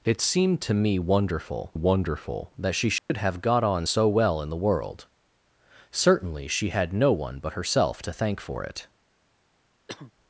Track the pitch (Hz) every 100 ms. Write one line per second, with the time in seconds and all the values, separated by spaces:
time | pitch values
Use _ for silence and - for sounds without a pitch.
0 | - 110 - 180 185 180 - 104 107 95
1 | 85 98 98 78 - 58 - 78 90 95
2 | 82 73 - 53 - - 95 90 113 -
3 | - - 98 90 117 120 110 90 82 -
4 | 110 104 107 80 76 82 101 85 50 50
5 | - _ _ _ _ _ _ - - -
6 | 175 185 92 76 71 - 101 101 87 98
7 | 139 87 67 67 78 - 110 127 78 -
8 | - - 110 98 - 62 - - - _
9 | _ _ _ _ _ _ _ _ - -
10 | 123 _